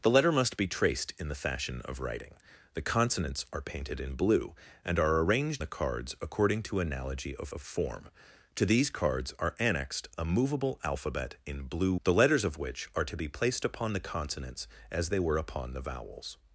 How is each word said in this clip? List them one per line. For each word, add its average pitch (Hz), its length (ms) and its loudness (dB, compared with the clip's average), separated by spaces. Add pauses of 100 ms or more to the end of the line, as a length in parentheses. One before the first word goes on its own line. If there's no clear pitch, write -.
The - 80 6
letter 139 220 8
must 131 260 2
be 98 100 0
traced - 520 0
in 78 80 -4
the 69 140 -6
fashion 64 440 -4
of 67 140 -8
writing. 58 340 -8 (400)
"The - 80 -4
consonants 101 720 0
are 71 80 -4
painted 67 380 -6
in 67 160 -6
blue, 87 400 2 (280)
and 85 140 0
are 80 220 4
arranged 131 440 2
the 76 80 -4
cards 62 560 -4
according 104 400 2
to 101 160 -2
analogy 67 560 -4
of 69 140 -10
of 69 140 -10
form. - 500 -4 (460)
To 107 80 4
these 120 260 4
cards 67 480 0
are 82 180 -2
annexed 87 500 -2 (100)
a 80 80 -4
movable 131 580 2
alphabet 67 520 -4 (120)
in 69 160 -6
blue 87 380 2
the 90 120 4
letters 123 300 6
of 76 140 0
which 69 380 -6
are 80 80 2
to 85 120 -4
be 80 120 -4
placed - 360 -2
upon 113 280 -2
the 101 80 -2
consonants - 680 -6 (240)
as 82 200 0
they 98 100 4
were 80 180 2
upon 64 360 -4
the 65 80 -6
vowels. 62 560 -10 (160)